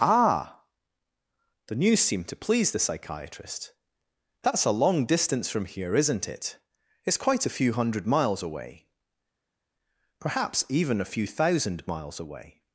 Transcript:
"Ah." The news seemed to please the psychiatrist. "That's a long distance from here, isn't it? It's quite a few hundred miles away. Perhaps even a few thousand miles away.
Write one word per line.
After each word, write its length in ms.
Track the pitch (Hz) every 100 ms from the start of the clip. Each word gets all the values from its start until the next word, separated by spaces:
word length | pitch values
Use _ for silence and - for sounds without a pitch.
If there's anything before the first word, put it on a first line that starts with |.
"Ah." 600 | 139 233 220 87 - - _ _ _ _ _ _ _ _ _ _ -
The 80 |
news 240 | 110 202 226
seemed 280 | - 95 87
to 160 | -
please 260 | - 240 208
the 80 | -
psychiatrist. 920 | - 80 - 76 71 - - - - _ _ _ _ _ _ _
"That's 240 | 254 -
a 60 | 123
long 340 | 107 156 175
distance 420 | 117 165 - 127 -
from 180 | 110
here, 300 | 92 - 90
isn't 320 | 113 151 110 -
it? 300 | - - - _ _ _ _
It's 220 | - - -
quite 180 | 262
a 100 | -
few 180 | - 127
hundred 340 | 113 117 107 92
miles 340 | 143 127 95
away. 460 | 85 76 62 - _ _ _ _ _ _ _ _ _ _ _ _ _ _
Perhaps 440 | 151 269 220 - -
even 320 | 139 156 107
a 100 | 95
few 140 | 113 104
thousand 600 | - 160 170 107 85 -
miles 320 | 82 76 -
away. 420 | 80 69 - _ _